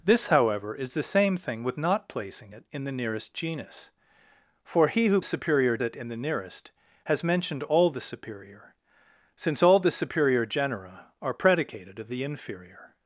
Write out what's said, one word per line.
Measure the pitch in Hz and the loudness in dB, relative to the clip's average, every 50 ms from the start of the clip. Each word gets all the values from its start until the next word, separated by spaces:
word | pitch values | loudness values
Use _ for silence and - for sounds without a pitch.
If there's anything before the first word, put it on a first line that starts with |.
| _ | _
This | 175 226 233 - | 4 2 2 4
however | - 170 143 123 110 104 101 98 104 113 | 4 4 4 6 4 0 -2 -6 -8 -8
is | - 131 127 - | -8 -8 -6 -4
the | 156 143 | -4 -4
same | - - 196 202 196 190 | 0 2 2 2 2 0
thing | 180 - - 113 113 117 | -4 -6 -8 -10 -6 -6
with | 127 123 | -6 -6
not | 151 151 170 196 214 _ - | -4 -2 -2 -2 -2 _ -10
placing | - 120 104 98 - - 110 98 | -10 -10 -8 -8 -12 -14 -16 -16
it | 101 - _ _ | -20 -20 _ _
in | - 143 139 | -10 -8 -8
the | 139 | -6
nearest | 135 127 123 113 110 110 - - _ | -6 -4 -4 -4 -4 -6 -8 -10 _
genus, | - 165 160 165 147 95 - - - - - _ _ _ _ _ _ _ _ _ _ _ _ _ _ _ | -8 -8 -6 -8 -8 -10 -12 -16 -18 -18 -18 _ _ _ _ _ _ _ _ _ _ _ _ _ _ _
for | - - 170 156 | 0 4 4 4
he | 151 - 233 233 | 6 4 2 4
who | 214 196 190 | 4 4 2
superior | 180 - - 135 - 170 151 139 131 123 117 110 | 2 0 -4 -2 0 2 2 4 4 2 2 0
it | 123 117 - | -2 -4 -4
in | 147 120 117 | -8 -10 -8
the | 117 | -8
nearest, | 113 127 151 156 113 95 92 - - - - _ _ _ _ _ _ _ | -6 -4 -4 -4 -4 -6 -8 -14 -14 -16 -18 _ _ _ _ _ _ _
has | - 156 143 - | 0 0 0 2
mentioned | 170 175 180 170 - 156 131 143 | 0 0 0 0 -4 -6 -8 -2
all | - 151 165 180 170 | 2 4 4 4 4
the | 139 127 | 2 -4
superior, | - - - - - 117 107 98 101 101 101 107 - - _ _ _ _ _ _ _ _ _ _ _ _ _ | -8 -8 -10 -10 -12 -12 -12 -12 -14 -18 -20 -20 -20 -20 _ _ _ _ _ _ _ _ _ _ _ _ _
since | - - 170 147 - | -4 -4 -4 2 6
all | 175 175 190 196 | 8 8 8 8
the | 180 175 | 6 2
superior | - - 160 131 - 165 147 135 127 120 117 | 0 0 -4 -2 0 2 2 4 4 2 0
genera | 107 - 143 139 139 123 101 92 92 95 101 - _ _ _ | 0 -2 -2 -2 -2 -4 -6 -8 -14 -20 -20 -20 _ _ _
are | - 135 123 | -6 -6 -6
predicated | - - 185 180 170 143 - - 104 90 92 98 | 2 4 4 4 4 0 -6 -8 -16 -16 -14 -12
of | 110 110 | -12 -10
the | 107 123 127 135 | -8 -6 -6 -6
inferior. | 143 147 135 - - 104 90 90 87 87 - - - _ _ _ | -6 -8 -10 -10 -12 -12 -12 -14 -20 -20 -20 -20 -20 _ _ _